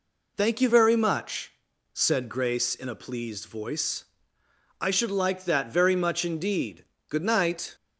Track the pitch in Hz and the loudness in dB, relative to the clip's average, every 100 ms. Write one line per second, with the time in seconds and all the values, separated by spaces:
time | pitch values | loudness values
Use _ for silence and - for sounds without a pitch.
0 | _ _ _ - 214 226 254 233 226 233 | _ _ _ 0 0 2 4 6 6 4
1 | 214 131 - - - _ _ _ _ - | 4 2 -2 -10 -12 _ _ _ _ -4
2 | - 139 120 127 123 120 - - 131 107 | 0 0 -2 -2 -2 0 -2 -6 -8 -10
3 | - 123 117 101 - 110 110 165 - - | -8 -6 -6 -8 -10 -8 -6 -4 -4 -6
4 | - _ _ _ _ _ _ _ 180 185 | -12 _ _ _ _ _ _ _ -2 0
5 | 233 196 185 185 175 147 120 143 185 185 | 0 0 0 -2 0 0 0 2 4 2
6 | 175 - 175 160 190 190 117 - _ _ | 0 -2 -4 -2 -2 -2 -4 -8 _ _
7 | _ 156 190 220 170 175 - - _ | _ -2 0 2 0 -2 -10 -16 _